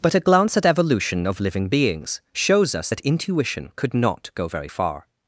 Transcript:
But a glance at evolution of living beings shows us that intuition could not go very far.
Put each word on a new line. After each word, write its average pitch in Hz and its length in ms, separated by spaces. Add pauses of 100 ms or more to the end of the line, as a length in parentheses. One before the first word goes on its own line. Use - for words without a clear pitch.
But 170 140
a 185 40
glance 185 380
at 196 80
evolution 143 600
of 95 120
living 95 280
beings 95 540 (120)
shows 196 400
us 80 180
that - 140
intuition 147 760
could - 180
not 120 400
go 87 120
very 78 220
far. 76 400 (220)